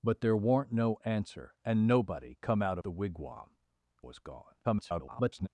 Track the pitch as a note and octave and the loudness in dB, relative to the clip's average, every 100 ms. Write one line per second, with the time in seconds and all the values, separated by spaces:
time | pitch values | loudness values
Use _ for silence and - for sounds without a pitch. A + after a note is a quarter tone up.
0 | A#2+ G#2+ A2+ A2 G#2+ C3 C3 A2+ A2+ G#2+ | 0 2 2 4 4 2 2 0 0 0
1 | A2+ A2 G2+ - B1+ _ - A2 A2 B2 | -2 -2 -2 -10 -18 _ 0 4 6 4
2 | G2 D#2+ B1+ - - G#2+ G2 F2+ F#2 E2+ | 2 -6 -10 -8 -2 0 2 -2 -4 -4
3 | G2+ D#2+ B1+ A1+ - _ _ _ _ _ | -6 -6 -12 -14 -20 _ _ _ _ _
4 | - - - B1+ - _ A#2 G#2+ - E2+ | -20 -16 -16 -16 -18 _ -2 -2 -2 -8
5 | D#2 - B2 - F#2+ | -8 -4 -4 -2 -8